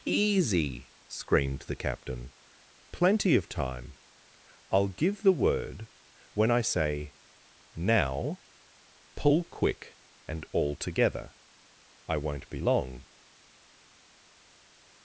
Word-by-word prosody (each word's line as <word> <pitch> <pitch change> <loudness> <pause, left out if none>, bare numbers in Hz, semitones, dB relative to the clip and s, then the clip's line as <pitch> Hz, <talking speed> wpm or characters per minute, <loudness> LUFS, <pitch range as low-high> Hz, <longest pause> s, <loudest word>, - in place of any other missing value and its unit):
"Easy!" 105 - +1
screamed 70 -1 0
the - - -4
captain. - - -6 0.6
"Plenty 190 -1 +4
of - - +2
time. 65 -1 -6 0.7
I'll 100 +1 +4
give 170 - -1
the 195 -3 +7
word. 150 - -1 0.4
When 110 +2 +3
I 120 0 +4
say, 75 -9 -1 0.6
'Now,' 85 -7 +1 0.7
pull 150 +4 +4
quick - - -3 0.3
and 80 0 -6
all 75 0 +1
together. - - -1 0.7
I 80 - 0
won't 75 -2 -5
be - - -7
long." 65 -1 0
80 Hz, 95 wpm, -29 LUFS, -, 0.7 s, the